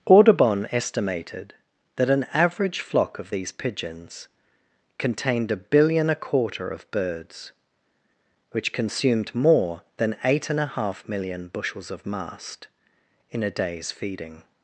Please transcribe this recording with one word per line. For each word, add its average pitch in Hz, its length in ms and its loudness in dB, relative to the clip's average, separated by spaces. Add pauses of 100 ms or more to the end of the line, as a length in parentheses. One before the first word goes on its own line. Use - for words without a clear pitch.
Audubon 147 680 8
estimated 98 800 -4 (420)
that 127 140 2
an 139 240 2
average 175 460 0
flock - 400 0
of 95 120 -10
these 95 220 -4
pigeons 85 760 -10 (680)
contained 117 540 -2
a 104 60 0
billion 156 520 4
a 156 60 2
quarter 110 540 -2
of 85 220 -10
birds, 87 600 -6 (1000)
which - 220 -4
consumed 113 600 0
more 120 500 2 (140)
than 110 260 0
eight 143 260 0
and 147 100 -2
a 151 80 -2
half 110 420 -4
million 92 400 -6
bushels 98 440 -8
of 90 140 -10
mast - 600 -10 (640)
in 117 120 -4
a 104 80 -2
day's 85 400 -6
feeding. 82 520 -10 (200)